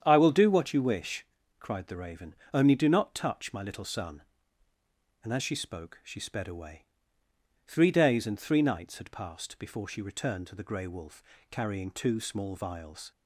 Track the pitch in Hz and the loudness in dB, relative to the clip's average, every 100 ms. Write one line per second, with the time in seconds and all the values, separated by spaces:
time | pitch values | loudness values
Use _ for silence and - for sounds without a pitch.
0 | 156 151 160 143 214 185 - 143 127 98 | 8 8 8 8 6 6 2 0 0 -2
1 | - - _ _ _ _ - 101 90 113 | -4 -12 _ _ _ _ -8 -8 -6 -10
2 | 87 85 82 - - 143 139 139 151 175 | -10 -12 -16 -18 -4 4 6 6 6 4
3 | - - 143 - - 101 98 - 95 - | 2 -4 -6 -6 -10 -8 -8 -10 -8 -6
4 | 87 76 _ _ _ _ _ _ _ _ | -8 -12 _ _ _ _ _ _ _ _
5 | _ _ 110 127 - - - 87 82 - | _ _ -6 -4 -4 -6 -8 -10 -12 -18
6 | - - - 104 90 87 76 76 _ _ | -16 -12 -8 -8 -8 -10 -14 -18 _ _
7 | _ _ _ _ _ _ _ - 175 170 | _ _ _ _ _ _ _ 2 4 6
8 | 151 117 107 104 - 151 147 85 87 - | 4 4 -2 -6 2 2 4 0 -8 -16
9 | 87 - 90 80 - - 101 95 98 - | -16 -12 -12 -12 -16 -14 -12 -10 -8 -8
10 | 101 - 139 92 90 92 92 101 92 87 | -10 -6 -4 -6 -8 -12 -8 -6 -6 -10
11 | 76 - _ - _ - 110 101 92 - | -14 -18 _ -20 _ -6 -4 -4 -8 -4
12 | 127 110 - 104 98 92 95 85 80 76 | -2 -2 -4 -8 -8 -8 -8 -8 -14 -16
13 | - _ | -18 _